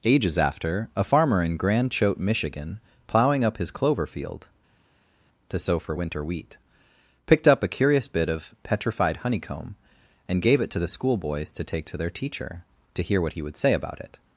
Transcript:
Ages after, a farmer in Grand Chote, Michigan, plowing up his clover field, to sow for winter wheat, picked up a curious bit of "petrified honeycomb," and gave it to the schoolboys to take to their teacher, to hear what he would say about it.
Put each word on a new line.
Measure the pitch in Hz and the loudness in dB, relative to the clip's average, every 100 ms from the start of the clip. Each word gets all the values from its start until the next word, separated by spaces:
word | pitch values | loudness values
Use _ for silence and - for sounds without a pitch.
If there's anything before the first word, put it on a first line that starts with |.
Ages | 113 139 101 | 4 4 4
after, | 78 73 - 82 92 110 | 2 0 0 -4 -4 -4
a | - | -4
farmer | 98 147 160 98 | 2 4 4 2
in | 82 82 | 2 0
Grand | 95 110 127 | 2 2 0
Chote, | - 101 - | 0 0 0
Michigan, | 95 113 76 73 78 101 _ _ | -2 0 -2 -6 -10 -10 _ _
plowing | - 113 127 143 | 0 2 4 2
up | 113 - | 0 0
his | 90 | -8
clover | - 143 120 76 | 0 0 0 -4
field, | 76 71 - - _ _ _ _ _ _ _ _ _ _ | -6 -10 -10 -16 _ _ _ _ _ _ _ _ _ _
to | 95 | -4
sow | - 85 | 0 -2
for | - | -2
winter | 80 85 78 | -6 -4 -6
wheat, | 76 87 - - _ _ _ _ _ _ - | -4 -6 -8 -20 _ _ _ _ _ _ 2
picked | 156 156 | 4 6
up | 135 | 4
a | 92 | 2
curious | - 135 143 - | 2 4 4 2
bit | 85 82 | 0 0
of | 80 - _ | -2 -6 _
"petrified | - 107 - - 87 80 | -4 -2 -2 0 0 0
honeycomb," | 123 107 - 76 85 - _ _ _ _ - | -4 -4 -6 -10 -10 -16 _ _ _ _ -2
and | 92 | 2
gave | 107 139 | 4 4
it | 113 | 2
to | 92 | -2
the | 85 | -2
schoolboys | - 131 113 76 76 78 | -2 -2 -2 -2 -4 -6
to | - | -8
take | 82 82 - | -6 -6 -6
to | 76 | -6
their | 85 | -6
teacher, | - 139 - - 85 _ _ _ | -4 -8 -8 -10 -12 _ _ _
to | - | -6
hear | 87 98 | 0 2
what | 80 | 0
he | 82 | -4
would | 76 - | -8 0
say | 143 | 2
about | 85 78 - | 2 -2 -12
it. | - - _ | -16 -18 _